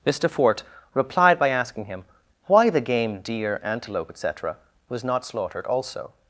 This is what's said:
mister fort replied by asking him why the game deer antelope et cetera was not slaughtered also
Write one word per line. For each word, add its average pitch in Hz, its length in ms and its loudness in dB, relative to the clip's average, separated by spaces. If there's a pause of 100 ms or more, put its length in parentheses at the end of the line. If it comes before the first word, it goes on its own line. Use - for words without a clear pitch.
mister 143 240 0
fort 123 360 2 (320)
replied 170 420 6
by 143 120 2
asking 123 360 -4
him 95 200 -12 (400)
why 220 240 6
the 165 100 2
game 117 400 -2
deer 107 440 -4
antelope 104 480 -6
et - 80 -18
cetera 80 400 -6 (320)
was 123 160 -8
not 127 180 -2
slaughtered 98 420 -8
also - 460 -6 (180)